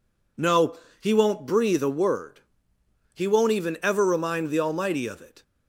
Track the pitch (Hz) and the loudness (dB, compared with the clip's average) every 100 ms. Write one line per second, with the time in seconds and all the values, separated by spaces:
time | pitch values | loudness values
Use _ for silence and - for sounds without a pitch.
0 | _ _ _ - 165 170 160 - - _ | _ _ _ -4 2 4 2 -2 -20 _
1 | 202 214 214 196 131 196 226 165 139 143 | 0 2 2 0 0 0 2 0 0 0
2 | 190 113 80 - _ _ _ _ _ _ | 0 -2 -6 -20 _ _ _ _ _ _
3 | _ - 190 214 226 214 170 160 196 208 | _ -6 0 2 2 0 -4 -4 -2 0
4 | 196 170 165 165 156 156 156 160 196 151 | 0 0 -2 -4 -4 -2 -2 -4 -4 -4
5 | 117 95 - - _ _ | -6 -10 -20 -20 _ _